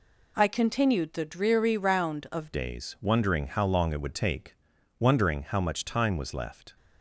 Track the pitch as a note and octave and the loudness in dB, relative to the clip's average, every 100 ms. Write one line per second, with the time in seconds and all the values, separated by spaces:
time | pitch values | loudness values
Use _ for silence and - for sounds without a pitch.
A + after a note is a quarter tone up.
0 | _ _ _ - G#3 - A3+ A#3+ C#4 A3 | _ _ _ 2 2 4 0 4 4 4
1 | D#3+ - D3+ E3+ G#3 A3+ A3+ A3 F#3+ F#3+ | 0 -4 -8 -2 2 4 2 2 2 2
2 | E3 D3+ - E3 D#3 - B1 A#1+ - - | 0 -4 -6 -8 -4 -6 -4 -8 -12 -6
3 | G2 A2+ G2+ E2 C#2+ - G2+ F#2 E2 D2 | 0 2 2 0 -2 -2 2 2 2 -2
4 | C#2+ - G#2 C2+ - _ _ _ _ _ | -6 -2 -2 -2 -8 _ _ _ _ _
5 | A#2+ C#3 F#2 D2 D2 G2+ F2 D2 - A#2 | 2 4 2 0 -4 -2 -2 -4 -6 -2
6 | A2+ E2+ C2+ C#2+ A#1 - - - _ _ | -2 -2 -4 -8 -8 -12 -20 -20 _ _